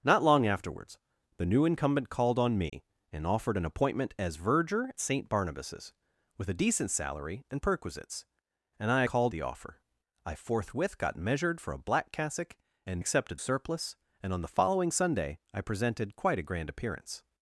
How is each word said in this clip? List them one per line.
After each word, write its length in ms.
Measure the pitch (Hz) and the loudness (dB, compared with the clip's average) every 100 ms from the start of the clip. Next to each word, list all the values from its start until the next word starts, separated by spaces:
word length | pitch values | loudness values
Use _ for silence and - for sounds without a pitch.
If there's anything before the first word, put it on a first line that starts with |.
Not 200 | 131 202 | 6 6
long 240 | 151 147 110 | 8 6 6
afterwards 520 | 98 90 - - - _ _ _ - | 2 -2 -10 -14 -20 _ _ _ -2
the 80 | |
new 200 | 87 120 | 2 4
incumbent 440 | 165 165 143 143 120 | 4 4 2 2 -2
called 280 | - 123 120 | 0 2 4
on 200 | 120 107 | 4 2
me, 260 | 82 - _ _ _ | 0 -4 _ _ _
and 140 | 78 | -4
offered 320 | 82 107 - 101 | 0 0 0 0
an 80 | |
appointment 480 | 82 - 135 - 131 - | -2 0 0 0 -6 -4
as 160 | 90 | -4
verger 580 | 78 92 156 165 208 262 - | -2 2 2 2 -2 -4 -6
Saint 280 | - 135 - | -4 -4 0
Barnabas's, 640 | 107 90 69 67 - - _ _ _ _ - | 0 0 -4 -10 -12 -14 _ _ _ _ -8
with 100 | 92 | -6
a 60 | |
decent 360 | 87 208 - 107 | 0 0 2 0
salary 540 | - 71 73 73 104 - | -2 -4 -6 -6 -8 -8
and 120 | 143 | -4
perquisites; 640 | 202 185 87 - - - - _ _ _ _ _ | -2 -2 -4 -10 -12 -14 -14 _ _ _ _ _
and 140 | 107 | 0
I 120 | 131 | 2
called 280 | 123 123 120 | 2 2 2
the 100 | 82 | 0
offer. 400 | 65 - - - _ _ _ _ - | -6 -6 -16 -18 _ _ _ _ -10
I 100 | 78 | -8
forthwith 640 | - 113 98 131 196 - | -2 -2 0 -4 -4 -2
got 180 | 80 - | -4 -2
measured 440 | 92 139 170 170 | -2 0 -2 -4
for 140 | - | -8
a 100 | - | -8
black 280 | - 139 - | 0 0 0
cassock 440 | - 151 - 170 - _ _ - | -4 -4 -4 -10 -12 _ _ -6
and 180 | 90 | -4
accepted 420 | - 143 - 80 | 2 0 0 -8
surplice, 600 | - 131 - 165 - - _ _ | -2 -2 -2 -6 -6 -12 _ _
and 120 | 95 | -4
on 80 | 92 | -2
the 60 | 82 | 0
following 440 | - - 190 175 | 4 4 4 2
Sunday 460 | - 180 117 73 78 _ | 2 2 2 -2 -6 _
I 60 | 101 | -8
presented 560 | - 101 120 113 104 - | -4 0 0 0 -6 -2
quite 220 | 190 117 | 0 0
a 100 | 76 | -2
grand 200 | 87 76 | -4 -4
appearance. 540 | - 117 82 - - _ _ | -6 -6 -6 -10 -16 _ _